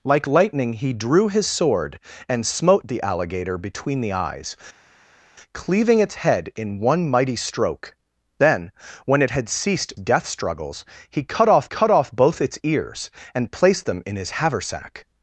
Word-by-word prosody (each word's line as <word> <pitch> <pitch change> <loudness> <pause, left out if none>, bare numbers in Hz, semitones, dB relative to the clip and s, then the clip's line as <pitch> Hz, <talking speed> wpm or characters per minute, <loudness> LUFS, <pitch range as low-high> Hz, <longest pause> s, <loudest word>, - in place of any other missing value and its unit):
Like 140 +2 +2
lightning 145 - +2
he 130 +4 -4
drew 135 - +3
his 210 -1 +1
sword - - 0 0.3
and 120 -3 -2
smote 185 - +3
the 120 -3 -5
alligator 90 -1 -4
between 125 +9 -6
the 105 -4 -3
eyes, 95 0 -5 1.0
cleaving 225 +5 +2
its 200 - +1
head 165 - 0
in 100 -2 -7
one 150 +8 +1
mighty 125 -1 +1
stroke. - - -4 0.4
Then, 85 +3 +3 0.3
when 140 +2 +3
it 130 - +4
had 130 -6 -3
ceased 190 - -1
death 95 -2 0
struggles, - - -6 0.3
he 150 - -4
cut 225 - +2
off - - +5
cut 220 0 +1
off 145 -10 +4
both 150 +6 +3
its - - -3
ears 155 -1 -3 0.2
and 120 -4 -3
placed 185 0 +3
them 90 0 -4
in 100 +1 -7
his 95 -2 -6
haversack. - - -4
130 Hz, 160 wpm, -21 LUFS, 105-175 Hz, 1.0 s, off